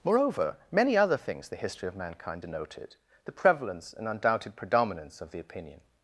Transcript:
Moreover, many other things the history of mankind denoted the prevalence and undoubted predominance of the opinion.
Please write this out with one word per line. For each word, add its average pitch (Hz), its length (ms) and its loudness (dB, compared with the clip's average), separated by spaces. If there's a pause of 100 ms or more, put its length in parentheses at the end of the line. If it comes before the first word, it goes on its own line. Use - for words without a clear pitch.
Moreover, 214 540 2 (140)
many 226 260 4
other 190 200 6
things 73 320 -8
the 92 60 -8
history 95 320 -6
of 90 80 -8
mankind 87 460 -10
denoted 80 560 -10 (300)
the - 60 -10
prevalence 123 640 0
and 110 140 -6
undoubted 107 480 0
predominance 98 640 0
of 80 100 -12
the 87 100 -10
opinion. 78 420 -14 (220)